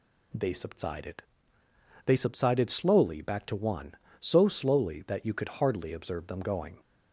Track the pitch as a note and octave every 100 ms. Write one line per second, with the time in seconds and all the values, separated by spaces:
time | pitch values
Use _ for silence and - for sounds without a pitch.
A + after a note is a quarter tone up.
0 | _ _ _ A2 G2 F2 - - E2+ D2+
1 | D2 - _ _ _ _ _ _ _ -
2 | - C3 A#2 - B2+ B2+ A#2+ - E3+ G#3
3 | G2 D#2 F2 G2+ - G2+ G#2+ E2+ D2 -
4 | _ - - E3+ G3+ - C3+ C#3+ F#2+ D#2
5 | - G2 A2 G#2 G#2+ - C#3 G2+ D#2+ E2
6 | - E2+ F2+ F#2 F#2+ F#2+ D2+ F#2+ _ _
7 | _